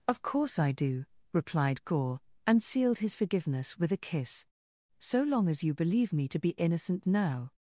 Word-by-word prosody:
"Of 245 Hz, -1 st, +1 dB
course 285 Hz, -, +1 dB
I 145 Hz, -3 st, +3 dB
do," 135 Hz, -1 st, -2 dB, 0.3 s
replied 145 Hz, -6 st, 0 dB
Gore, 130 Hz, -6 st, -1 dB, 0.3 s
and 225 Hz, +1 st, +6 dB
sealed 245 Hz, -2 st, +3 dB
his 215 Hz, -2 st, -1 dB
forgiveness 165 Hz, -, -1 dB
with 170 Hz, -1 st, 0 dB
a 195 Hz, -, +2 dB
kiss. 150 Hz, -9 st, -4 dB, 0.5 s
"So 250 Hz, +2 st, +3 dB
long 265 Hz, -9 st, +2 dB
as 155 Hz, -2 st, 0 dB
you 155 Hz, -1 st, +1 dB
believe 190 Hz, -, +1 dB
me 145 Hz, -4 st, 0 dB
to 170 Hz, -, -3 dB
be 175 Hz, -, +1 dB
innocent 170 Hz, +3 st, 0 dB
now." 165 Hz, -11 st, 0 dB
170 Hz, 180 wpm, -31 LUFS, 140-215 Hz, 0.5 s, and